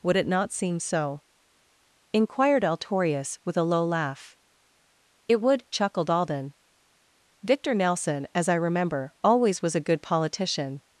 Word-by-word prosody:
"Would 180 +1 +2
it 190 - +2
not 185 +2 0
seem 180 -5 -2
so?" 150 -4 -3 0.9
inquired 265 +6 +3
Altorius 160 -4 -1
with 175 0 -4
a 170 - +4
low 170 0 +2
laugh. 160 -5 -4 0.9
"It 230 -1 +4
would," 260 +1 +2
chuckled 200 -5 -1
Alden. 150 -5 -1 0.9
"Victor 275 +1 +1
Nelson, 175 -8 0
as 175 0 +1
I 175 - +4
remember, 170 -4 -1
always 220 -4 +4
was 170 0 -1
a - - +3
good 160 0 0
politician." 155 -4 -2
175 Hz, 135 wpm, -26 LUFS, 160-195 Hz, 0.9 s, a